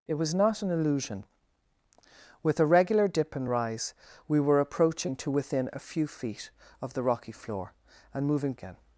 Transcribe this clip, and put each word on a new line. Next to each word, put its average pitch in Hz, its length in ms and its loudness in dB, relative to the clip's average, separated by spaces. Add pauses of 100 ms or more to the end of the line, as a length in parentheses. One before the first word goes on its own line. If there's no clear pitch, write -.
It 160 80 -2
was 156 180 -2
not 208 280 2
an 190 100 -2
illusion. 143 540 0 (1160)
With 156 160 0
a 160 60 6
regular 185 420 4
dip 160 280 -2
and 131 140 -4
rise 117 460 -2 (340)
we 151 120 2
were 143 200 4
approaching 160 580 0
to - 120 -6
within 135 420 -2
a - 80 -10
few 156 280 -4
feet - 420 -8 (300)
of 131 140 -8
the 131 80 -2
rocky 120 300 0
floor 98 420 -8 (400)
and 139 120 -2
moving 143 280 0
again. 92 260 -12 (200)